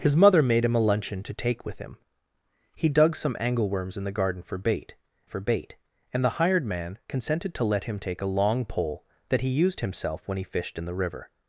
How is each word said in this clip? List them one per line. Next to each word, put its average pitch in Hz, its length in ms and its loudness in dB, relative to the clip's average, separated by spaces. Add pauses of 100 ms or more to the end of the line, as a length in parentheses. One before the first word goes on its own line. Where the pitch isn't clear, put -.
His 147 160 2
mother 185 240 8
made 120 240 2
him 120 80 2
a 120 60 2
luncheon 104 420 0
to 101 120 -10
take 120 300 -2
with - 140 -6
him, - 220 -12 (720)
he - 160 0
dug 156 260 4
some - 240 -2
angleworms 101 580 -2
in 98 60 -6
the 98 80 -4
garden 95 300 -2
for - 160 -8
bait 98 380 -2 (300)
for - 160 -6
bait, - 360 -2 (380)
and 127 100 0
the 120 160 0
hired 175 240 2
man 90 420 -4
consented 156 500 -4
to 117 100 0
let 107 180 0
him 104 160 -6
take 92 220 -6
a 98 140 -2
long 110 280 2
pole 80 400 -4 (240)
that - 140 2
he 131 80 -2
used 165 320 0
himself 85 440 -4
when 95 120 -2
he 95 60 -4
fished - 340 -4
in 85 80 -6
the 87 80 -4
river. 90 360 -4 (180)